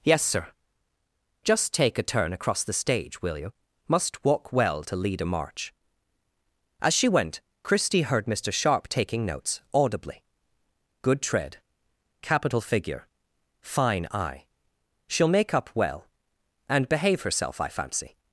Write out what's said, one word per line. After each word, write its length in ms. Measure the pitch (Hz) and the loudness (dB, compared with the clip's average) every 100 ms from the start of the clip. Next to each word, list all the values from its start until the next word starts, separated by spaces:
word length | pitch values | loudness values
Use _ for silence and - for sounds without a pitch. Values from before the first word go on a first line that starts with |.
"Yes, 200 | 156 156 | 4 4
sir." 280 | - 98 80 _ _ _ _ _ _ _ _ _ | 2 -2 -4 _ _ _ _ _ _ _ _ _
"Just 300 | - 220 - | 0 2 2
take 260 | - 131 - | 2 2 2
a 40 | |
turn 300 | - 120 82 | -2 0 0
across 300 | 90 - 101 | -2 -2 -2
the 100 | - | -2
stage, 480 | - - 117 - - | -2 0 -2 -4 -6
will 160 | 90 76 | -6 -6
you? 160 | 85 _ _ _ - | -10 _ _ _ -2
Must 360 | 165 - - | 0 0 -2
walk 300 | - 160 - | 0 0 0
well 300 | 127 104 76 | 0 2 0
to 120 | 76 | -6
lead 260 | 92 101 92 | -4 -2 -2
a 40 | |
march." 480 | 85 87 71 - - _ _ _ _ _ _ _ _ _ _ _ | -2 -2 -6 -10 -14 _ _ _ _ _ _ _ _ _ _ _
As 120 | 151 | 0
she 160 | - 254 | 4 4
went, 320 | 170 82 - _ _ | 4 2 -6 _ _
Christie 440 | - 202 - 185 131 | 0 0 2 0 2
heard 200 | 123 104 | 0 0
Mister 240 | 104 - | -2 -2
Sharp 360 | - 156 131 - | 0 2 0 0
taking 380 | - 104 117 | -2 -2 -2
notes 360 | 107 71 - - _ | -2 -4 -6 -8 _
audibly: 500 | 139 135 98 73 - _ _ _ _ _ _ _ _ | 2 2 0 -8 -16 _ _ _ _ _ _ _ _
"Good 200 | 127 139 | 0 0
tread; 400 | - 104 69 - _ _ _ _ _ _ | 0 -2 -2 -12 _ _ _ _ _ _
capital 400 | - 151 143 117 | -2 0 2 0
figure; 480 | - 110 80 65 _ _ _ _ _ _ | 2 -2 0 -8 _ _ _ _ _ _
fine 460 | - - 127 95 85 | -4 0 2 0 -2
eye. 340 | 101 82 65 _ _ _ _ _ _ _ | -4 -4 -8 _ _ _ _ _ _ _
She'll 280 | - 165 | 0 4
make 180 | 196 214 | 4 2
up 160 | 143 - | -2 -2
well, 320 | - 87 71 _ _ _ _ _ _ - | -2 -2 -2 _ _ _ _ _ _ -2
and 180 | 139 127 | 0 2
behave 360 | 151 196 185 | 2 2 2
herself, 360 | 101 - 65 - | 0 -2 -4 -4
I 80 | 71 | -6
fancy." 480 | - 67 - 65 _ _ | -4 -6 -8 -10 _ _